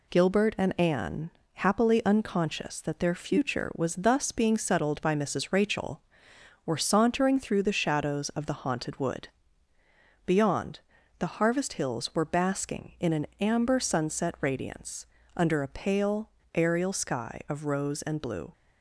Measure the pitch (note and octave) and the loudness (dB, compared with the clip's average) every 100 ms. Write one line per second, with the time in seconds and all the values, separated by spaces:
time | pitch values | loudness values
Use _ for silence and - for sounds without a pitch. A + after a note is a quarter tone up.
0 | _ F3+ F3+ G#3 G#3+ - F#3+ - E3+ C3+ | _ 4 6 4 2 2 0 2 2 2
1 | E2+ D#2 E3 _ _ - F#3 G3+ A3+ A3+ | -2 -6 -8 _ _ 0 0 4 4 4
2 | - G#3+ - F#3 D#3 - - - - - | 4 2 2 -2 -2 -4 -10 -8 -8 -2
3 | F3 F3 - F#3+ - - - - E3 F3+ | -2 -2 0 0 2 -2 -4 -2 -4 2
4 | G#3+ C4+ - - A3 A3 - F3 D3 D3 | 2 2 0 0 2 2 2 0 0 0
5 | D#3+ D3+ C#3 C#3 - F#3+ G3+ - - D3 | 0 0 -2 -4 0 0 2 -2 -6 -10
6 | _ _ - - - _ - D#3+ - G#3 | _ _ -20 -20 -20 _ -6 -2 2 4
7 | A#3+ - C4 C4+ - G3+ G3 - F#3 D3 | 4 4 2 2 2 0 2 0 0 0
8 | D3 C#3+ C#3+ - D3 C#3+ C#3 B2 - - | 0 -4 -4 -6 -6 -6 -4 -4 -6 -4
9 | C3 - - _ _ _ _ _ _ _ | -4 -4 -12 _ _ _ _ _ _ _
10 | _ _ - F#3 G#3+ C3+ - - _ _ | _ _ 2 4 4 2 -2 -12 _ _
11 | _ _ - - G#3+ B3+ C4+ - C3+ A#2 | _ _ -6 2 2 2 -4 -4 -4 -2
12 | - E3+ D#3 F3 F#3 F#3+ - - - - | -4 -2 0 0 0 -2 -6 -8 -12 -2
13 | F3 D#3 - _ G3+ A#3 A#3+ C4 - F3 | 0 0 -4 _ 0 0 2 0 2 0
14 | D#3 - E3+ - C#3+ B2+ A2 - - - | 0 -2 -4 -2 -2 -2 -6 -12 -12 -14
15 | - _ _ - E3 D#3 C3+ - G3 G3 | -16 _ _ -2 2 2 -2 -4 -2 0
16 | G3+ G#3 A3 _ _ - E3 E3+ F#3 G3 | 0 -2 -6 _ _ 0 2 2 0 -4
17 | - C3+ A#2 - - D3 D3+ C#3+ C#3+ C#3+ | -4 -4 -6 -12 -8 -6 -2 0 -2 -4
18 | - D3+ B2 F#2+ C#2 _ _ _ | -4 -4 -4 -6 -8 _ _ _